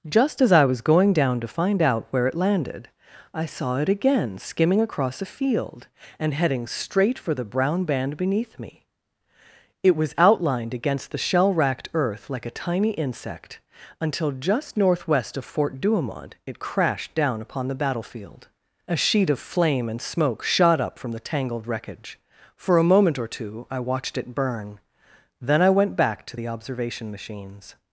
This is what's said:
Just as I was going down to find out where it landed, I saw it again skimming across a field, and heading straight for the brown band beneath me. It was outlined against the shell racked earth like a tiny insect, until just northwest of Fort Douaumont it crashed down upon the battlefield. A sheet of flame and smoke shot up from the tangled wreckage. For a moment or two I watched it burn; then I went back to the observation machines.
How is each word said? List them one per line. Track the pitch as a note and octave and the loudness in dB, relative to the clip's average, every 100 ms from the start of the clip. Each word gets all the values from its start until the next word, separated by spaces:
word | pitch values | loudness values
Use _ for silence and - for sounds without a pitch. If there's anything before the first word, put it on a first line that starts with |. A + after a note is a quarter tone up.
| D3+ | 2
Just | G#3+ D4 - | 2 2 2
as | B3 | 6
I | E3+ | 6
was | C#3 B2 | 6 2
going | - E3 G3+ | 4 6 6
down | D#3+ C3 B2 | 4 2 0
to | A2+ | -4
find | - F#3 G3 | -2 0 2
out | D3+ A2+ - | 2 2 0
where | C3 | 0
it | B2 | 0
landed, | - F#3+ G3 C3 - B2 _ _ - - | 0 0 0 -2 -8 -14 _ _ -20 -12
I | D#3+ | -8
saw | E3 - C3 B2+ | -8 -4 -2 0
it | D#3 | 0
again | G3+ C4 C4+ B2 F#2+ | 2 2 2 0 -6
skimming | - - E3 G3 | -10 0 2 4
across | A3+ - C3 - | 0 -2 -4 -4
a | F#3+ | -10
field, | - C4+ G#3 G#2 A#2+ - _ - - | -4 -2 0 -2 -10 -20 _ -20 -4
and | D#3 | -4
heading | D3 E3 C3 | 0 0 0
straight | A#2 - - F#3+ G#3 B3+ | -4 -10 -2 2 2 0
for | - | -4
the | C3 | -4
brown | G#2+ B2+ C3+ F3 | -2 0 0 0
band | E3+ C3+ C3+ D3+ | 0 0 -2 -2
beneath | F#3 G3 A#3+ - | 0 0 -4 -10
me. | A2 - _ _ _ _ _ _ - - _ _ | -12 -14 _ _ _ _ _ _ -20 -20 _ _
It | F#3+ | 2
was | D#3 D#3 - | 4 0 4
outlined | F3+ A3+ D#3+ B2 A#2 | 4 6 2 0 -4
against | B2 C#3 C#3 - | -4 -2 -2 -4
the | - | -6
shell | - F3+ G3 | 0 2 2
racked | F3 C#3 B2+ - | 2 0 0 -4
earth | D#3+ B2+ G#2 - | -2 -2 -4 -8
like | C3 A#2 | -8 -8
a | - | -8
tiny | - F3 G#3+ | -4 0 0
insect, | G#3 C#3 A#2+ A2 E2 - - _ - - - | 0 -4 -4 -10 -10 -14 -20 _ -20 -20 -4
until | D#3+ - D#3 | -4 -2 -4
just | C3 D3 A#3+ - | -2 0 0 0
northwest | G#3+ F#3+ F3 - C#3+ - C#3+ | 2 4 2 2 0 0 -10
of | |
Fort | - - C#3+ C3 | -6 -2 -2 0
Douaumont | F#3 G#3+ B2+ D2+ C#2+ - - | 0 0 -2 -6 -12 -14 -14
it | - | -10
crashed | - - D#3+ G2+ - | -4 0 0 0 -4
down | - C#3+ A2+ | 0 0 0
upon | A2 C3+ B2+ | -6 -6 -4
the | |
battlefield. | C3+ C#3+ B2 - A2+ F#2+ - - _ _ _ - | -2 -2 -2 -6 -12 -14 -18 -20 _ _ _ -4
A | |
sheet | E3+ - G#3+ F3 | -2 2 2 4
of | C3+ | 0
flame | - F3+ E3 C3+ A#2 | -2 0 2 2 -2
and | A#2 | -6
smoke | - - D3 A2 | -6 0 0 0
shot | - - F3 D#3+ | -4 2 4 4
up | G2+ - | 0 -6
from | A#2+ | -8
the | A2+ | -8
tangled | - D3 C3 A#2 A2 | -4 -4 -2 -4 -4
wreckage. | A2 - F2+ - - _ _ - | -6 -6 -14 -16 -20 _ _ -20
For | _ - E3+ | _ 2 4
a | |
moment | E3+ F#3+ F#3+ C3+ | 6 6 4 0
or | A2+ | -6
two | - G#2+ A2 - | -6 -8 -8 -8
I | C3 | -6
watched | B2 B2+ - C3+ | -2 -2 -2 -6
it | A#2+ | -4
burn; | A#2+ C3+ A2+ G#2 G#2 _ _ _ _ _ _ | -2 -2 -2 -8 -14 _ _ _ _ _ _
then | A#2+ D3+ | 0 4
I | F#3+ | 4
went | F#3+ G3+ | 4 2
back | F3+ B2+ G#2 | 2 0 -2
to | - | -10
the | A#2+ A#2 | -8 -6
observation | A#2 A2 B2 A#2+ - A2 | -8 -8 -6 -6 -6 -10
machines. | G#2 - G#2 G2 G2+ - - _ | -10 -10 -12 -12 -14 -18 -20 _